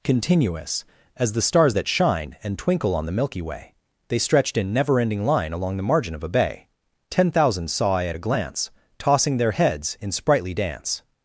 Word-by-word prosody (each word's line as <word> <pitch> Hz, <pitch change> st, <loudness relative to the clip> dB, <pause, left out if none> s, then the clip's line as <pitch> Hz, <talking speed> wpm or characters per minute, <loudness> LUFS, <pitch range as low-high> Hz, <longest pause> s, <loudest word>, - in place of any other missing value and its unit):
Continuous 125 Hz, -, +1 dB, 0.3 s
as 120 Hz, -4 st, 0 dB
the 115 Hz, -1 st, -1 dB
stars 160 Hz, -9 st, +5 dB
that 100 Hz, -4 st, -2 dB
shine -, -, +1 dB
And 100 Hz, -2 st, -5 dB
twinkle 180 Hz, -, 0 dB
on 80 Hz, -, -2 dB
the 80 Hz, -, -6 dB
milky 120 Hz, -3 st, -2 dB
way, 80 Hz, -, -10 dB, 0.3 s
They 120 Hz, -, -1 dB
stretched 135 Hz, +3 st, +3 dB
in 100 Hz, -3 st, -1 dB
never 135 Hz, +2 st, +2 dB
ending 105 Hz, -3 st, -1 dB
line 80 Hz, -6 st, +1 dB
Along 95 Hz, +3 st, -4 dB
the 95 Hz, -, -5 dB
margin 85 Hz, -5 st, +1 dB
of 75 Hz, -, -11 dB
a -, -, -6 dB
bay; -, -, 0 dB, 0.4 s
Ten 185 Hz, -2 st, +3 dB
thousand 115 Hz, -, +2 dB
saw 95 Hz, +4 st, +1 dB
I 90 Hz, -, -2 dB
at 85 Hz, -2 st, -5 dB
a -, -, -9 dB
glance, -, -, -2 dB, 0.3 s
Tossing 140 Hz, -1 st, +3 dB
their 115 Hz, -3 st, +1 dB
heads 75 Hz, -4 st, 0 dB
in 100 Hz, -1 st, -7 dB
sprightly 90 Hz, +1 st, +1 dB
dance. -, -, -3 dB
105 Hz, 195 wpm, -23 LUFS, 90-135 Hz, 0.4 s, stars